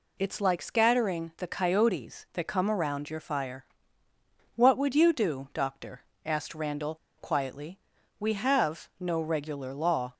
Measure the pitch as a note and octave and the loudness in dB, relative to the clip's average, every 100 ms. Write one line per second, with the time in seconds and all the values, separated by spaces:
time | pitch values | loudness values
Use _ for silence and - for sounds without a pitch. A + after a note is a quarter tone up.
0 | _ _ G3 - G3+ F3+ - - A3+ B3 | _ _ -6 0 0 0 -2 2 4 4
1 | G#3+ E3+ E3 - F3 - F3+ F#3+ A3+ E3 | 2 -2 -6 -8 -8 -2 2 4 4 2
2 | A2+ - - - D#3+ G3 G3+ G#3 D3+ C#3+ | -8 -16 -10 -6 -2 -2 0 0 -2 -2
3 | D3 D#3 - D3 C3 C3 _ _ _ _ | -6 -8 -4 -4 -4 -8 _ _ _ _
4 | _ _ _ _ _ - B3 A3 C#4 C#4 | _ _ _ _ _ 4 4 6 2 4
5 | E4+ D#4 G3 C3+ C3+ - C3+ _ G#2+ B2 | 4 4 0 -2 -6 -4 -4 _ -12 -12
6 | _ _ D#3 D3+ - D#3 D3+ D3 D3 D#3+ | _ _ -4 -4 -4 -6 -4 -2 -4 -6
7 | _ _ - D3 C3+ - D3+ F#3+ _ _ | _ _ -2 -2 -2 -8 -12 -14 _ _
8 | _ _ G#3+ G#3 B3 C#4 D#3 D#3+ - _ | _ _ -2 0 2 2 2 -2 -16 _
9 | F3+ E3 D#3 D#3 D3 C#3+ C3 C#3 E3 D3 | -2 -2 0 -2 -2 -8 -8 -2 0 0
10 | B2 | -2